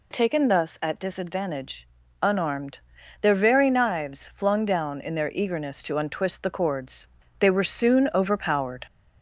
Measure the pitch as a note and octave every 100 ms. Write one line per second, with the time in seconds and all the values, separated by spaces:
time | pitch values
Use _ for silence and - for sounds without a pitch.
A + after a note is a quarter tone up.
0 | _ - A#3 D4+ C4+ F#3 D#3+ - D#3+ D#3
1 | F#3+ - F3 F#3+ G3 C#3+ C3 - - _
2 | _ _ G3 G3+ D#3+ C#3 C#3 - _ -
3 | - - G#3 G3 G#3+ C4 C#4 B3+ A#3+ E3+
4 | D3 C#3 - - G3+ G#3 G#3+ F3+ D3+ C#3+
5 | - D#3+ D3+ - G3 E3+ C#3+ C#3 - D3
6 | D3+ - F#3+ - F#3+ - E3+ C3+ C3 -
7 | - _ _ _ G3 F#3 G3 - A#3 C4
8 | C4+ F#3+ F#3 G3+ - D3 C3 B2+ - _
9 | _ _